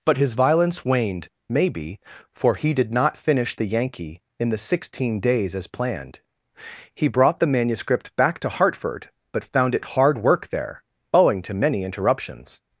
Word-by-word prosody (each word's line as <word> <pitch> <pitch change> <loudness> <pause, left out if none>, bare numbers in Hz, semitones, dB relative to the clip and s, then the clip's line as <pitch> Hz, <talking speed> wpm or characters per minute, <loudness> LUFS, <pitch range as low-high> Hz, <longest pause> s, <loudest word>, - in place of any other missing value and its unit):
But - - +4
his 140 -3 +1
violence 165 +8 +2
waned, 115 -10 -1 0.2
maybe, 80 +5 -1 0.3
for - - +2
he 155 0 -1
did 130 -5 0
not 120 +1 +1
finish 130 -6 0
the 110 - -2
Yankee 100 -7 -4 0.2
in 120 0 0
the 110 - -1
sixteen 115 -2 -2
days 105 -5 0
as 95 -2 -6
planned. 90 - -6 0.7
He 150 - +1
brought 130 +4 +3
the 170 - +3
manuscript 120 -5 -1
back - - +2
to - - -3
Hartford, - - -1 0.2
but - - -3
found 130 -1 +1
it - - -3
hard 135 +1 +3
work 110 - +2
there, - - -6 0.3
owing 95 - +5
to 100 - -8
many 95 0 0
interruptions. 95 0 -3
120 Hz, 165 wpm, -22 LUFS, 100-130 Hz, 0.7 s, owing